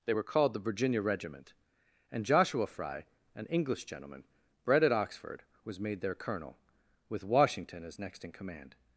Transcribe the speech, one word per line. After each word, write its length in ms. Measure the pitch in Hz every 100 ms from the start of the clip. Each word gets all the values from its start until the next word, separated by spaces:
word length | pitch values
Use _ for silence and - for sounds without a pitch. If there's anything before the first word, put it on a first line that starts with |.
They 80 | -
were 120 | 107
called 300 | 104 156 143
the 120 | 110 101
Virginia 360 | 101 131 117
regiment; 520 | 101 98 82 69 - _ _ _ _ _ _
and 160 | 123 104
Joshua 400 | 156 185 131 104
Fry, 380 | - 76 71 - _ _ -
an 100 | 110
English 380 | 170 139 120
gentleman, 420 | - 69 71 69 - _ _ _
bred 200 | - 147
at 80 | 156
Oxford, 520 | 113 101 - - - _ _
was 140 | - 92
made 220 | 104 101
their 140 | 95
colonel, 400 | 90 - 95 73 - _ _ _ _ _
with 140 | 104
Washington 600 | 98 123 139 - 87 87
as 160 | 82 78
next 240 | 98 -
in 80 | 87
command. 440 | - 95 80 67 - _